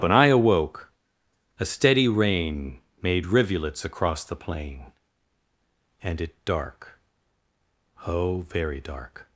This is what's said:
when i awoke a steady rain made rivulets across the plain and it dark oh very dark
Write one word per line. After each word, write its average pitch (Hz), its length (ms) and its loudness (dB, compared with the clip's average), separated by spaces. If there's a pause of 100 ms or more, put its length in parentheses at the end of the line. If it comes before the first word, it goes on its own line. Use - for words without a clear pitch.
when 85 100 0
i 131 160 8
awoke 113 640 2 (680)
a 117 60 -4
steady 131 420 2
rain 85 720 0 (240)
made 90 240 0
rivulets 92 560 0
across 82 400 -4
the - 120 -10
plain 71 580 -10 (1080)
and 82 180 -6
it 82 140 -8 (100)
dark - 560 -6 (1080)
oh 90 340 -2
very 80 400 -6
dark 67 540 -14